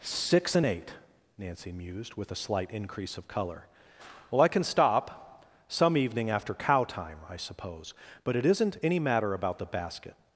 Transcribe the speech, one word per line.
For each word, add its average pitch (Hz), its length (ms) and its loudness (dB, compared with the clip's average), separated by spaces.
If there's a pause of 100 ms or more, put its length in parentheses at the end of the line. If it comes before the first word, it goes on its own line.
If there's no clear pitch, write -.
"Six - 560 2
and 170 100 6
eight," 92 300 -2 (440)
Nancy 90 340 -10
mused, 90 420 -10
with 101 160 -8
a 110 60 -6
slight 95 340 -2
increase 101 480 -8
of 90 80 -14
color. 87 400 -4 (640)
"Well, 127 120 4
I 165 80 8
can 185 140 2
stop - 840 2 (240)
some 165 280 4
evening 117 320 0
after 107 240 0
cow 131 320 4
time, 80 340 -10 (100)
I 87 80 -10
suppose; 82 580 -12 (300)
but 120 120 2
it 123 80 2
isn't 196 380 4
any 170 160 0
matter 113 340 2
about 92 260 -2
the 98 60 -4
basket." 87 520 -8 (200)